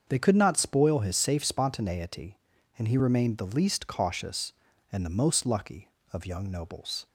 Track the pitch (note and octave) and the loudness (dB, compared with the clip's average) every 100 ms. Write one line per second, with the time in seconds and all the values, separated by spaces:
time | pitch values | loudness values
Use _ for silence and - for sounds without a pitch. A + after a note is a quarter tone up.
0 | _ C3 - G3+ G3+ D#3 - C#3 D3+ D3+ | _ 2 4 6 4 2 0 4 4 4
1 | G2 - - D3 - - C3+ B2 G2+ F2 | 0 0 0 0 0 0 -2 -2 -4 -4
2 | E2+ - E2 - _ _ _ - A2+ C3 | -6 -10 -12 -16 _ _ _ -4 0 2
3 | C3 B2 A#2+ G#2+ F#2 B2+ G3 - - - | 4 4 2 -2 -2 0 0 0 -6 -2
4 | F#2 - - - - _ _ _ _ G2+ | -2 -2 -8 -8 -10 _ _ _ _ -4
5 | F2 F#2 D3+ - B2+ G#2+ - - - _ | -2 2 2 2 0 -2 -4 -16 -18 _
6 | _ F#2 F#2 F2+ G2 F2+ E2 E2 - - | _ -10 -6 -6 -6 -6 -8 -12 -10 -10
7 | - | -8